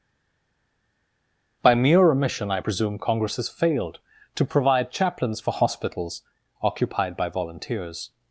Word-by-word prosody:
By 125 - +8
mere 165 +9 +6
omission, 130 -8 0
I 95 - 0
presume, 105 0 -2
Congress 110 -1 -1
has 120 - -3
failed 140 - -1 0.4
to - - +1
provide 130 -3 +2
chaplains 125 - -2
for - - -2
hospitals 85 -1 -3 0.4
occupied - - -1
by - - -1
volunteers. 85 +1 -6
120 Hz, 115 wpm, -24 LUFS, 100-135 Hz, 0.4 s, By